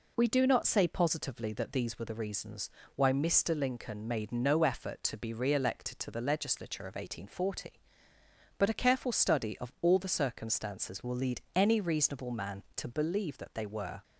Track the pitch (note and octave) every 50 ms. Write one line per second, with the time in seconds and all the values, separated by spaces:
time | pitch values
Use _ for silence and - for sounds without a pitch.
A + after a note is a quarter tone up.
0 | _ _ _ - A#3+ A3+ - B3+ C4 C4 C4+ - - - - A3 F3+ F3 - -
1 | F3 D#3+ - D3+ - - B2+ - A2+ A2 G#2+ - A#2+ - - C3+ A#2+ A#2 - -
2 | A#2 G#2+ A2 A2+ A2 G#2+ G#2 - - G#2+ G#2 G#2 - - - - - - _ -
3 | C3+ C3 C3+ C#3 D3+ E3+ - - - - E3 D3+ C#3+ C3 B2 A#2+ - - G#2+ G#2
4 | G#2+ A#2 A#2+ A2+ G#2+ G#2 A#2+ A#2+ B2 C#3 D3+ E3 D#3+ C3+ A#2+ - - - - -
5 | - - - G#2+ - A2+ A2+ A2 B2+ C#3 D3 C#3 C3 A#2+ - - - - - -
6 | - - G#2+ A#2 A#2+ C3+ D3+ D#3 - - - - F#2+ - - - G2 F#2+ G2 G2
7 | G2 F2+ - - F#2 - - - - G3 F#3+ - - - _ _ _ _ _ _
8 | _ _ _ _ _ _ _ _ - _ _ _ G3 G3+ A3 - - B3+ C4 -
9 | - C4 A3 - - - D#3+ C3+ A#2 G#2+ - - - A#2+ _ _ - E3+ F#3 F#3
10 | F#3 F#3 - - D3+ B2 - - A#2 A2+ - - - G#2 G2 G2 - - G2 -
11 | - A#2+ B2 B2 C3+ C3 B2 - _ _ _ F3+ G3+ G#3+ A3+ A3 F#3 F3 D#3+ D3+
12 | C#3+ - C#3+ B2+ B2+ B2 A#2+ A2 G2 G2+ G2 G2 - - - - - B2+ A#2 D3
13 | D3+ E3 F3+ G#3 G#3 D#3+ - - - - _ A2+ A2 G2+ G#2 G#2+ G2 F2+ - G2
14 | _ _ _